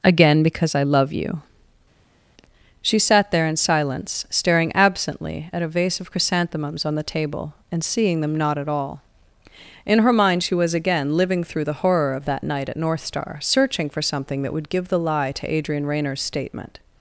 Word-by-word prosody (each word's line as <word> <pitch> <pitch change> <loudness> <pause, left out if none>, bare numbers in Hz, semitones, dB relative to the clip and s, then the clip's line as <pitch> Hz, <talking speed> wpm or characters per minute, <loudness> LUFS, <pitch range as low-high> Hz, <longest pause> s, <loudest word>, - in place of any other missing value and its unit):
"Again 165 -4 +7
because 160 0 +1
I 140 - +2
love 140 -1 +2
you." 175 -9 -5 1.4
She 220 - +2
sat 205 -1 +5
there 165 -2 +2
in 160 0 -1
silence, 150 -5 0
staring 165 -2 +2
absently 185 -4 +1
at 175 - -3
a 165 - -2
vase 175 +3 -1
of 185 - -12
chrysanthemums 170 -5 -1
on 150 - -2
the 155 - -2
table, 150 -1 -5 0.2
and 165 -2 -3
seeing 195 -9 +1
them 150 0 -2
not 150 -1 0
at 145 +1 -6
all. 140 -1 -4 0.8
In 215 +2 +4
her 245 +3 +5
mind 190 -5 +4
she 185 - -1
was 170 -1 +1
again 160 -3 0
living 185 -1 +1
through 155 -2 -5
the 150 -1 -5
horror 165 -8 +2
of 135 +2 -8
that 140 -2 -3
night 140 -2 -4
at - - -9
North 160 0 -3
Star, 160 - -7
searching 250 - +2
for 155 +1 -6
something 140 -2 -3
that 135 - -5
would 155 -1 -6
give 185 0 -2
the 180 -2 0
lie 150 -4 -1
to 155 - -7
Adrian 150 -2 -2
Rayner's 145 -2 -3
statement. - - -7
160 Hz, 190 wpm, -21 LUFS, 150-180 Hz, 1.4 s, Again